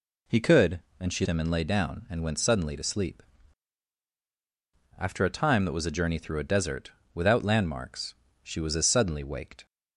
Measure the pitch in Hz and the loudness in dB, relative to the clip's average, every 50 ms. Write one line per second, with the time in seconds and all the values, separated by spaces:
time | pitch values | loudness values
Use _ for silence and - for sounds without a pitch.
0 | _ _ _ _ _ _ - 113 - - 170 143 98 82 90 85 _ _ _ _ | _ _ _ _ _ _ 0 2 6 6 8 8 8 4 2 -4 _ _ _ _
1 | 92 92 - - 98 90 85 80 80 82 85 85 80 76 98 104 85 69 69 78 | -6 -4 -2 0 0 0 2 0 0 0 0 0 0 0 0 0 0 -2 -4 -10
2 | - - 87 82 80 80 76 - - - - 101 82 76 73 69 78 - - 107 | -10 -8 -6 -4 -4 -4 -4 -2 2 2 2 2 0 -4 -6 -6 -6 -6 -2 -2
3 | 95 80 - - - _ _ _ - _ _ _ _ _ _ _ _ _ _ _ | -4 -4 -4 -10 -20 _ _ _ -20 _ _ _ _ _ _ _ _ _ _ _
4 | _ _ _ _ _ _ _ _ _ _ _ _ _ _ _ _ _ _ - - | _ _ _ _ _ _ _ _ _ _ _ _ _ _ _ _ _ _ -10 -6
5 | 90 92 - - 98 90 - - 156 156 135 104 95 87 71 85 78 82 76 87 | -6 -6 0 0 0 0 0 0 2 2 2 2 2 0 -2 -2 -4 -2 -2 0
6 | 85 85 82 80 - - 80 76 73 - 98 101 90 78 67 64 - - _ _ | 0 0 0 -2 -4 -6 -6 -6 -2 0 0 0 0 -2 -6 -8 -10 -16 _ _
7 | _ _ _ 85 85 98 117 123 - 101 107 113 98 82 71 64 64 - - - | _ _ _ 0 2 4 4 4 2 0 0 0 0 -2 -4 -8 -10 -12 -12 -12
8 | - - - _ _ _ _ _ _ - - 87 80 78 76 82 76 - - 127 | -12 -12 -14 _ _ _ _ _ _ -10 -6 -4 -4 -2 -2 0 0 2 2 2
9 | 113 90 76 73 69 69 69 65 - _ - - - _ _ _ _ _ _ | 2 2 -2 -6 -6 -8 -8 -10 -10 _ -18 -20 -20 _ _ _ _ _ _